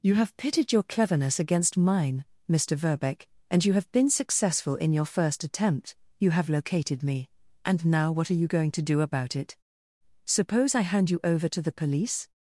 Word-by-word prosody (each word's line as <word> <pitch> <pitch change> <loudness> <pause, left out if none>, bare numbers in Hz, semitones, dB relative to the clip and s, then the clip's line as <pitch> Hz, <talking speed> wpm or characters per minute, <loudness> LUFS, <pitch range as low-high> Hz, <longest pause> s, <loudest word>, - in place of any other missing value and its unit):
You 195 0 +4
have 220 -2 +1
pitted 290 -1 0
your 220 - +6
cleverness 175 -10 0
against 175 +2 +2
mine, 170 -8 +1 0.2
Mister 160 -1 +1
Verbeck, 140 -3 -3 0.2
and 175 0 +4
you 200 - +4
have 195 -2 -1
been 255 +3 +4
successful 205 - +2
in 160 +3 0
your 150 0 +1
first 155 0 -1
attempt, 160 - -2 0.2
you 195 -4 +3
have 170 -1 0
located 150 -2 -2
me. 135 -2 -3 0.4
And 185 -3 0
now 160 -1 +3
what 165 +2 -2
are 175 - +1
you 170 - +1
going 160 -3 0
to 165 - -3
do 150 0 +1
about 135 -3 -3
it?" 140 +2 -8 0.7
"Suppose 240 +6 +2
I 215 -8 +1
hand 190 -1 +2
you 175 -1 0
over 165 -1 0
to 180 - -3
the 160 -1 -4
police?" 155 +8 -2
170 Hz, 190 wpm, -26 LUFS, 150-195 Hz, 0.7 s, your